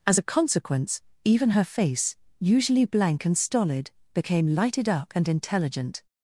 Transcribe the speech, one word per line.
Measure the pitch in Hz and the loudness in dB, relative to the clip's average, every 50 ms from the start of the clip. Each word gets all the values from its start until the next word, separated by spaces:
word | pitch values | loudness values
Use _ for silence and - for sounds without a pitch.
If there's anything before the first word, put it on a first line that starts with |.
| _ | _
As | 202 190 | 2 2
a | 202 | 2
consequence, | - - - 320 330 302 - 170 _ - 143 131 135 - - - _ - - _ _ | 0 0 0 0 0 2 0 -4 _ -2 -2 -2 -2 -4 -6 -10 _ -20 -20 _ _
even | 214 226 226 277 233 | 2 2 4 4 2
her | 208 214 185 | 2 2 2
face, | - - - 202 143 127 - - - - _ - - - _ | 0 -2 -2 0 0 0 -2 -4 -6 -8 _ -20 -20 -10 _
usually | 180 175 226 262 247 - 262 254 254 | 0 2 2 2 2 2 2 2 2
blank | 208 - 214 196 170 151 147 - | 2 2 0 2 2 0 0 0
and | 170 175 | 0 0
stolid, | - - - - 240 208 160 139 131 139 - _ _ - _ _ | 0 -2 -2 0 0 0 0 -2 -4 -6 -8 _ _ -20 _ _
became | 180 - - 180 165 165 156 156 | -4 -2 0 0 2 2 2 2
lighted | 165 214 247 - 269 226 226 | 0 0 -2 -2 -2 -2 0
up | 190 143 139 _ - | -2 -2 -4 _ -2
and | 175 165 165 | -2 0 0
intelligent. | 160 160 - - 202 190 165 139 - 135 127 127 123 - _ _ _ _ | 0 -2 -2 -2 -2 -2 -2 -2 -4 -6 -8 -8 -10 -12 _ _ _ _